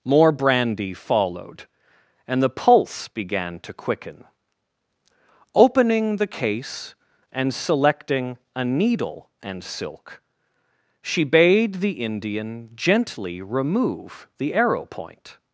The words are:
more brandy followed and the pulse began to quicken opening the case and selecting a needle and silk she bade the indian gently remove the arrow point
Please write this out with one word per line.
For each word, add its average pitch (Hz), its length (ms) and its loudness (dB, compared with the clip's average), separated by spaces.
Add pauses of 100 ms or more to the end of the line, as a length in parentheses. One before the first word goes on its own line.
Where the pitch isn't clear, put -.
more 156 280 6
brandy 123 640 0
followed 92 720 -2 (640)
and 127 140 0
the 131 80 2
pulse - 580 2
began 90 520 -6
to - 140 -16
quicken - 520 -8 (1300)
opening 226 640 4
the 202 120 -2
case - 680 -6 (360)
and 131 220 -2
selecting 139 840 0 (180)
a 127 100 -4
needle 139 640 -2 (120)
and 92 220 -10
silk - 580 -12 (800)
she - 220 -2
bade 185 520 4
the 190 160 -2
indian 110 840 -6
gently 113 680 -2
remove 127 880 -4 (100)
the 131 160 -4
arrow 165 320 0
point - 520 -14 (160)